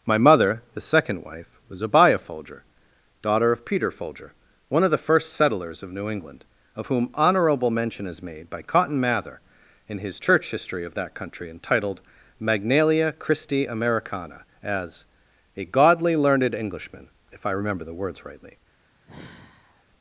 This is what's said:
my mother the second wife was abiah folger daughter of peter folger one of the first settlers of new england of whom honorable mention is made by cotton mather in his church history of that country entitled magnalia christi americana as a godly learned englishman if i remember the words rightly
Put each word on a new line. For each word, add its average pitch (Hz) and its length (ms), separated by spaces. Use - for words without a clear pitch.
my 110 120
mother 113 460
the - 80
second 117 420
wife 80 360
was 95 140
abiah 131 360
folger 73 460
daughter 110 300
of 117 140
peter 131 260
folger 76 420
one 151 160
of 185 60
the 156 80
first - 360
settlers 92 500
of 92 80
new 101 180
england 82 340
of 110 120
whom 123 300
honorable 156 560
mention 113 360
is 85 160
made 82 260
by 85 140
cotton 151 380
mather 120 400
in 104 100
his 98 220
church - 320
history 92 340
of 82 100
that 92 200
country 87 340
entitled 98 520
magnalia 143 760
christi 139 520
americana 107 760
as 95 440
a 98 100
godly 165 520
learned 135 360
englishman 104 560
if - 160
i 101 40
remember 98 340
the 82 100
words 90 300
rightly - 340